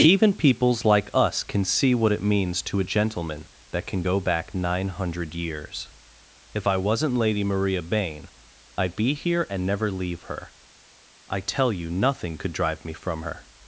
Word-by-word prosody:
Even 195 +5 +8
peoples 125 -7 +3
like 105 -2 +4
us - - +3
can 100 - -1
see 125 +7 +4
what 115 -3 +3
it 105 - 0
means 95 -4 +1
to 100 - -2
a - - +2
gentleman 90 -7 -1 0.2
that - - -2
can 95 -2 -3
go 95 +2 +1
back 85 0 -1
nine 90 +1 -1
hundred 85 -3 -5
years. 80 -3 -6 0.6
If 105 -1 -1
I 95 - +4
wasn't 115 +8 +1
Lady 110 -3 +2
Maria 95 -2 0
Bayne, 85 -4 -3 0.5
I'd 90 -1 0
be 115 +8 +1
here 170 +3 0
and 95 -2 -3
never 100 +2 0
leave 90 -2 -5
her. - - -9 0.8
I 95 - -2
tell 130 +5 +1
you 85 -4 -5
nothing 90 - 0
could - - -4
drive 80 0 -2
me 80 - -7
from 80 0 -5
her." 85 - -8
95 Hz, 180 wpm, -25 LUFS, 85-110 Hz, 0.8 s, Even